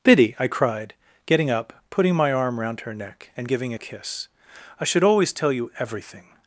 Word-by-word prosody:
"Biddy," 235 - +8
I 130 - +1
cried, 110 -6 -2 0.3
getting 160 -4 +3
up, 115 -1 -3 0.2
putting 185 -3 +2
my 150 -3 +3
arm 130 -2 -1
round 115 0 -5
her 115 - -10
neck, 100 -2 -13
and 125 -1 -7
giving 125 -2 -3
a - - -6
kiss, - - -9 0.5
"I - - -3
should 175 +1 +3
always 205 -3 +5
tell 150 -2 0
you 120 -2 -4
everything." - - -9
130 Hz, 195 wpm, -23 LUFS, 115-160 Hz, 0.5 s, Biddy